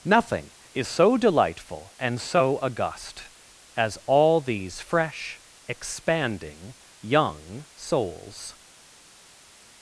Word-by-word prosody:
Nothing 220 +6 +2 0.2
is - - -3
so - - +5
delightful 230 -5 +1
and 120 -1 -2
so 130 +3 +2
august 130 -4 -6 0.5
as 110 -4 -1
all 155 +4 +6
these 100 - -6
fresh, 165 -3 -3 0.3
expanding 110 - -4 0.3
young 90 - -1
souls. - - -5
130 Hz, 85 wpm, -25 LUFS, 105-160 Hz, 0.5 s, all